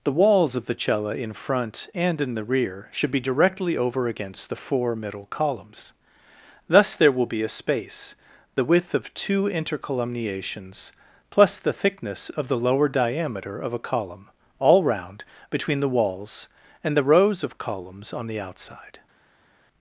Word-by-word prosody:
The 145 Hz, -, +1 dB
walls 180 Hz, -3 st, +5 dB
of 125 Hz, -, -4 dB
the 120 Hz, -, -3 dB
cella 105 Hz, -3 st, 0 dB
in 115 Hz, -4 st, -6 dB
front 120 Hz, -1 st, -3 dB
and 175 Hz, -3 st, 0 dB
in 135 Hz, -4 st, -2 dB
the 110 Hz, -1 st, -4 dB
rear 105 Hz, -5 st, -2 dB
should 150 Hz, -, -1 dB
be 140 Hz, -, +1 dB
directly 170 Hz, +8 st, +1 dB
over 125 Hz, 0 st, -1 dB
against 105 Hz, -4 st, -3 dB
the -, -, -4 dB
four 125 Hz, -4 st, -2 dB
middle 105 Hz, -2 st, -9 dB
columns. 115 Hz, -7 st, -4 dB, 0.7 s
Thus -, -, +7 dB
there 150 Hz, -, +7 dB
will 125 Hz, -2 st, 0 dB
be 110 Hz, -1 st, -3 dB
a 110 Hz, -, -2 dB
space, -, -, 0 dB, 0.4 s
the 130 Hz, -, +1 dB
width 175 Hz, +3 st, +3 dB
of -, -, -3 dB
two 195 Hz, 0 st, +2 dB
intercolumniations 120 Hz, -, -4 dB, 0.4 s
plus 205 Hz, -2 st, +7 dB
the -, -, -1 dB
thickness 200 Hz, 0 st, -1 dB
of 150 Hz, -4 st, -5 dB
the 135 Hz, -, 0 dB
lower 130 Hz, +5 st, +2 dB
diameter 125 Hz, -, -2 dB
of 120 Hz, -, -6 dB
a 120 Hz, -, -3 dB
column, 100 Hz, -5 st, -5 dB, 0.3 s
all 190 Hz, +1 st, +7 dB
round 100 Hz, -, -3 dB, 0.3 s
between 145 Hz, -2 st, -1 dB
the 140 Hz, -, +1 dB
walls 105 Hz, -5 st, -1 dB, 0.4 s
and 150 Hz, -1 st, -1 dB
the 145 Hz, -, +5 dB
rows 175 Hz, +6 st, +5 dB
of 135 Hz, -3 st, -6 dB
columns 95 Hz, +2 st, -7 dB
on 115 Hz, -, -7 dB
the 110 Hz, -1 st, -5 dB
outside. 95 Hz, -3 st, -6 dB
125 Hz, 165 wpm, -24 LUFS, 105-150 Hz, 0.7 s, Thus